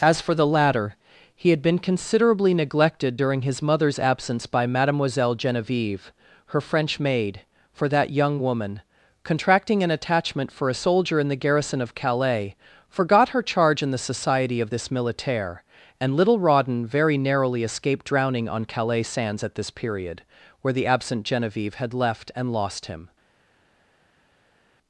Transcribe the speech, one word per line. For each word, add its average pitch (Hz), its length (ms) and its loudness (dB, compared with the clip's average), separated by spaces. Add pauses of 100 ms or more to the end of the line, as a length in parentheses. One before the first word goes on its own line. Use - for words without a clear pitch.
As 160 180 4
for - 140 -4
the 156 140 2
latter, 139 480 2 (400)
he 175 160 2
had 156 100 2
been 165 160 2
considerably 196 760 2
neglected 147 640 0
during 135 240 0
his 127 200 -4
mother's 151 380 0
absence 127 480 -2
by 123 180 0
Mademoiselle 131 720 0
Genevieve, 117 800 -4 (340)
her 151 140 -2
French 156 400 -2
maid; 117 400 -2 (320)
for 147 160 -2
that 143 200 2
young 143 300 0
woman, 113 400 -4 (460)
contracting 190 580 2
an 175 80 0
attachment 160 640 -2
for 135 160 -2
a 123 140 -4
soldier 175 380 2
in 143 100 0
the 135 140 -4
garrison 143 380 0
of 117 140 -6
Calais, 120 600 -2 (320)
forgot 202 420 4
her 254 120 -2
charge 156 400 2
in 139 100 -2
the 127 80 -2
society 131 640 -2
of 107 80 -2
this 113 240 -6
militaire, 117 720 -4 (380)
and 135 160 0
little 196 240 4
Rawdon 131 480 2
very 147 280 2
narrowly 135 460 0
escaped 135 440 -4
drowning 131 420 0
on 110 160 -4
Calais 117 400 -2
sands 107 400 -4
at 104 100 -8
this 104 160 -6
period, 95 520 -8 (400)
where 131 120 0
the 123 140 2
absent 123 360 0
Genevieve 110 520 -4
had 120 180 -6
left 120 400 -2
and 123 180 -4
lost 101 340 -4
him. 85 240 -12 (1800)